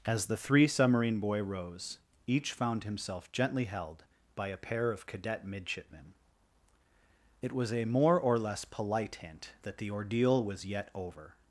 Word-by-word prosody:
As 110 -3 +1
the 110 - -2
three 145 +2 +7
submarine 125 -6 +4
boy 105 0 0
rose, 90 -2 -7 0.3
each 140 +4 +1
found 115 -4 -1
himself 100 -3 -7
gently 130 0 +1
held 85 -6 -8 0.3
by 100 - -4
a 95 -1 -6
pair 115 +4 -1
of 100 - -9
cadet 105 +2 -6
midshipmen. 95 -3 -8 1.3
It 125 - -4
was 125 -4 -1
a 115 -1 0
more 145 +10 +6
or 120 -6 +4
less 105 -2 -4
polite 110 -1 -3
hint 80 -2 -14
that - - -10
the 105 -1 -6
ordeal 115 +5 +3
was 100 -4 -6
yet 100 +1 -5
over. 90 -5 -10
110 Hz, 160 wpm, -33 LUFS, 95-120 Hz, 1.3 s, three